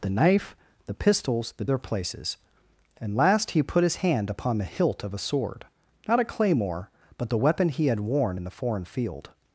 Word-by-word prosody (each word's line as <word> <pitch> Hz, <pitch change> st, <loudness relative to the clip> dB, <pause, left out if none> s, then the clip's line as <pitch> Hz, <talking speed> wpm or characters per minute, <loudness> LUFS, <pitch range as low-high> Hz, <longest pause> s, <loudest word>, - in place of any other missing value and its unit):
The 100 Hz, -, -3 dB
knife 170 Hz, -, +3 dB, 0.3 s
the -, -, -6 dB
pistols 125 Hz, -, +1 dB
the -, -, -5 dB
their 135 Hz, -1 st, +2 dB
places, 100 Hz, -8 st, -4 dB, 0.6 s
and 105 Hz, -2 st, -5 dB
last 205 Hz, -, +4 dB
he 155 Hz, -, +4 dB
put 175 Hz, +5 st, +2 dB
his 175 Hz, -, +2 dB
hand 150 Hz, -, +1 dB
upon 110 Hz, +2 st, -2 dB
the 100 Hz, -, -2 dB
hilt 95 Hz, -, -1 dB
of 100 Hz, -1 st, -6 dB
a -, -, -6 dB
sword 135 Hz, 0 st, -3 dB, 0.4 s
not 235 Hz, +2 st, +4 dB
a 245 Hz, -, +4 dB
claymore, 110 Hz, -, 0 dB, 0.3 s
but 120 Hz, -, -4 dB
the 115 Hz, -, +2 dB
weapon 160 Hz, -, +3 dB
he 150 Hz, 0 st, 0 dB
had 115 Hz, -5 st, +1 dB
worn 110 Hz, -3 st, 0 dB
in 90 Hz, -, -7 dB
the 90 Hz, -, -8 dB
foreign 110 Hz, -2 st, -4 dB
field. 120 Hz, +5 st, -6 dB
125 Hz, 200 wpm, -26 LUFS, 105-170 Hz, 0.6 s, last